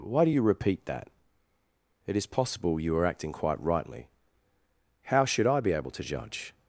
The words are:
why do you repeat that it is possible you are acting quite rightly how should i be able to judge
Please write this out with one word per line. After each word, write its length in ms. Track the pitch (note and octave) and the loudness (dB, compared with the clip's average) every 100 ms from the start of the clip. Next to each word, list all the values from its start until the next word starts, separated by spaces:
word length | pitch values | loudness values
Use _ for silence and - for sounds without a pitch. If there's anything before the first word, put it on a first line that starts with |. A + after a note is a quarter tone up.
why 220 | G2 C3 | 0 2
do 60 | E3 | 4
you 120 | D3 | 6
repeat 440 | A2 F#2+ G2+ F#2 - | 4 4 2 0 -4
that 240 | B1+ - _ _ _ _ _ _ _ _ _ - | -8 -8 _ _ _ _ _ _ _ _ _ -4
it 100 | G2+ | -4
is 100 | - | 0
possible 540 | - B2+ - F2 D#2+ | -2 -2 -2 -2 0
you 160 | E2 E2 | 0 2
are 100 | F2 | 2
acting 260 | E2 D#2 | 0 -8
quite 280 | - D#2 D2 | -4 -2 -2
rightly 480 | D2+ E2+ - A#1 - _ _ _ _ _ _ _ _ _ | 0 -2 -2 -14 -16 _ _ _ _ _ _ _ _ _
how 220 | - C3+ | 0 2
should 220 | C3+ - A2+ | 2 2 2
i 140 | C#3 | 2
be 120 | G#2+ | 0
able 180 | D#2 C2 | -2 -4
to 100 | - | -10
judge 520 | C2 C#2 A#1 - - _ | -6 -8 -8 -12 -14 _